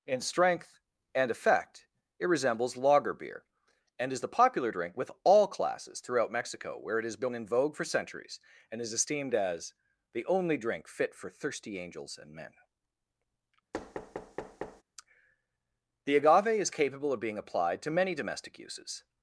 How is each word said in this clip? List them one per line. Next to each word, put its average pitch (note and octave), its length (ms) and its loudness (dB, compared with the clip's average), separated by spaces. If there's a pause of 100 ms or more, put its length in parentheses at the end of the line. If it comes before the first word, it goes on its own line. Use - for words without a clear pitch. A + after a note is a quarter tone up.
In B2+ 140 -2
strength F3 580 0 (340)
and C3 160 2
effect - 580 0 (320)
it F3+ 80 -2
resembles B2+ 500 0
lager B2+ 360 4
beer, C2 320 -12 (540)
and C3 120 -2
is B2 100 -4
the B2 60 -4
popular G3+ 440 4
drink F2+ 260 -6
with B2+ 160 -6 (140)
all G3+ 200 8
classes - 540 -4
throughout A#2+ 320 0
Mexico A2+ 480 -6
where G#2 200 -2
it A2+ 60 -4
has G#2+ 120 -6
been B2 180 -4
in A#2 100 -8
vogue C3+ 300 2
for - 80 -6
centuries - 560 -6 (320)
and A2+ 80 -8
is A2 140 -6
esteemed C#3 400 -2
as F#2 400 -2 (400)
"the A#2+ 120 -6
only F3 300 0
drink G#2+ 320 -6
fit - 260 -4
for - 160 -14
thirsty A#2 480 -8
angels F2+ 400 -12
and D2+ 160 -20
men." - 200 -12 (3500)
The C#3+ 100 4
agave G3 420 8
is F3 120 -2
capable C#3 420 0
of A2 80 -2
being G#2+ 160 -4
applied F#2 460 -2
to D3+ 80 -4
many F3+ 240 0
domestic G2 440 -8
uses. - 460 -14 (180)